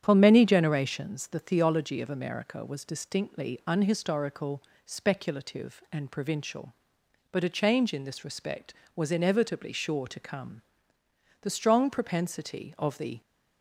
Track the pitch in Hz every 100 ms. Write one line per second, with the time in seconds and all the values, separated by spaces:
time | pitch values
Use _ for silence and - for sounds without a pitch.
0 | - 202 208 226 220 185 160 147 135 -
1 | - 143 - 165 - 175 165 160 143 131
2 | 127 139 131 120 - - 117 143 - 160
3 | - 196 208 - 131 123 - 175 202 220
4 | - 151 143 - 143 143 _ _ - -
5 | - 185 - 143 - - 127 - _ 156
6 | 139 - 139 151 - - 139 _ _ _
7 | _ _ _ 185 175 - 208 254 233 143
8 | 135 - 147 - 147 - - - _ -
9 | 151 170 175 202 226 170 - - - 151
10 | 131 - - 139 123 113 _ _ _ _
11 | _ _ _ _ 202 - 220 233 269 -
12 | 226 170 175 - - - - - 151 139
13 | 135 117 _ _ _ _